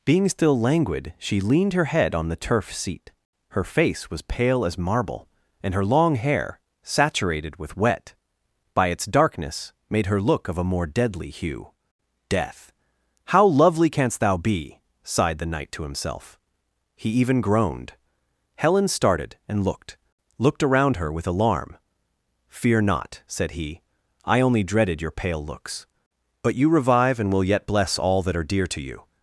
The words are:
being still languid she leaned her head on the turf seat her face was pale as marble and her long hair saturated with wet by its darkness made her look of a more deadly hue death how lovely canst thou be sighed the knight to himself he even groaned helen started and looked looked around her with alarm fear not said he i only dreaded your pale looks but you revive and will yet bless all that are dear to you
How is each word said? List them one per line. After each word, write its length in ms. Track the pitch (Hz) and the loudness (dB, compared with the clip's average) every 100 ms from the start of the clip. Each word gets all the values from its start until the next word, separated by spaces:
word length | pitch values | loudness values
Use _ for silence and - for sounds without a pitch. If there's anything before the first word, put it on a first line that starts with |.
being 240 | - 175 196 | 4 2 2
still 300 | - 160 131 | 2 2 4
languid 540 | 113 165 113 69 69 - | 2 2 0 -2 -6 -12
she 200 | - 101 | -2 0
leaned 340 | 98 147 196 | 2 2 2
her 120 | 180 | 0
head 300 | 147 160 85 | 0 2 2
on 120 | 82 80 | 0 -2
the 80 | |
turf 380 | 82 - 117 - | -4 0 -2 -2
seat 380 | - - 82 - _ _ _ _ | -8 -8 -10 -16 _ _ _ _
her 140 | 101 | -4
face 460 | 87 - 156 82 - | -2 0 0 -2 -8
was 140 | 82 | -12
pale 420 | - - 123 127 | -8 -2 0 0
as 120 | 87 85 | -2 -2
marble 500 | 87 113 90 57 - _ _ _ | -2 0 -2 -8 -14 _ _ _
and 140 | 98 | -4
her 100 | 92 | -2
long 300 | 98 139 165 | 0 2 2
hair 440 | 131 135 123 60 - _ _ | 0 -2 -4 -4 -12 _ _
saturated 760 | - - 147 - 92 78 78 - | -6 0 0 0 -2 -2 -6 -12
with 200 | 76 - | -14 -2
wet 380 | 113 - - _ _ _ _ _ _ | 0 0 -8 _ _ _ _ _ _
by 140 | - 90 | -2 0
its 180 | 85 | -2
darkness 680 | - 139 156 - 73 - - _ _ | 0 2 2 0 -10 -10 -14 _ _
made 160 | 104 98 | -2 0
her 140 | 101 | 0
look 260 | 107 156 - | 2 0 -2
of 100 | 87 | -4
a 60 | |
more 240 | 90 90 82 | -2 -2 -2
deadly 420 | 92 120 92 73 | -2 -2 -4 -12
hue 420 | - 85 60 50 _ _ _ _ _ _ | -8 -8 -8 -14 _ _ _ _ _ _
death 420 | 95 - - - _ _ _ _ _ | -4 -4 -10 -20 _ _ _ _ _
how 200 | - 180 | 0 4
lovely 460 | 208 139 160 160 165 | 6 6 4 6 2
canst 280 | - 127 - | 2 -2 0
thou 180 | 107 92 | 0 0
be 420 | 110 95 67 - _ _ | -2 -4 -6 -18 _ _
sighed 340 | - - 87 80 | -6 0 0 -2
the 80 | |
knight 260 | 85 80 69 | -6 -6 -8
to 100 | - | -10
himself 560 | 76 69 78 - - _ _ _ _ _ _ | -8 -8 -8 -10 -14 _ _ _ _ _ _
he 160 | _ 113 | _ -2
even 300 | 120 123 131 | 0 2 2
groaned 520 | 98 107 98 62 62 _ _ _ _ _ _ | 2 2 2 -4 -14 _ _ _ _ _ _
helen 320 | - 151 196 196 | -2 0 2 0
started 480 | - 113 82 65 - - | 2 2 2 -4 -14 -6
and 160 | 104 | -2
looked 340 | 95 - - - _ _ _ - | -2 -4 -14 -20 _ _ _ 0
looked 240 | 123 - | 0 2
around 320 | 143 131 143 | 2 4 2
her 160 | 104 78 | 0 -4
with 160 | 80 90 | -4 -2
alarm 500 | 90 113 80 - - _ _ _ _ _ _ _ | 0 2 0 -4 -18 _ _ _ _ _ _ _
fear 320 | - 120 113 | -2 2 4
not 400 | 101 76 - - _ | 2 0 -4 -18 _
said 240 | - 85 | -6 -6
he 300 | 80 78 85 _ _ _ _ | -4 -10 -10 _ _ _ _
i 160 | - 117 | 0 2
only 240 | 127 117 | 4 2
dreaded 380 | 87 107 101 78 | 2 0 0 0
your 100 | 80 | -6
pale 340 | - 92 80 | -6 -4 -4
looks 420 | 73 65 - - - _ _ _ _ _ | -8 -12 -12 -14 -16 _ _ _ _ _
but 140 | 120 | -2
you 140 | 113 151 | 2 4
revive 500 | 160 123 123 127 120 | 4 4 4 4 2
and 140 | 101 | 0
will 100 | 95 | 2
yet 240 | 95 101 - | 2 0 2
bless 320 | 104 95 - | 0 0 0
all 240 | 92 95 | 0 0
that 140 | 92 85 | 0 -2
are 80 | |
dear 200 | 76 98 90 | -2 -2 -2
to 140 | - | -4
you 220 | 67 53 _ _ | -10 -12 _ _